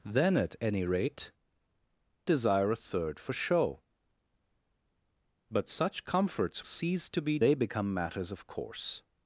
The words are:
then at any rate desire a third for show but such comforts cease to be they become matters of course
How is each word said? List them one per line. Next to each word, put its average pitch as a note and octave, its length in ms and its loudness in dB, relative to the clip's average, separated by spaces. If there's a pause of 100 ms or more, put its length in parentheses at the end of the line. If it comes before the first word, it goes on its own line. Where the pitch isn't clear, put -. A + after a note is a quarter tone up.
then D3 320 2
at G2+ 240 0
any G#2 240 0
rate F2+ 480 -2 (920)
desire G#2+ 460 4
a A2+ 60 2
third E2 420 -2
for - 140 -8
show C3+ 480 0 (1700)
but G#2+ 180 0
such - 360 -2
comforts F3+ 640 0
cease F3 460 -2
to - 120 -2
be D3+ 180 -2
they C3 140 6
become G#2+ 400 0
matters F2 380 -4
of - 160 -12
course - 560 -10 (240)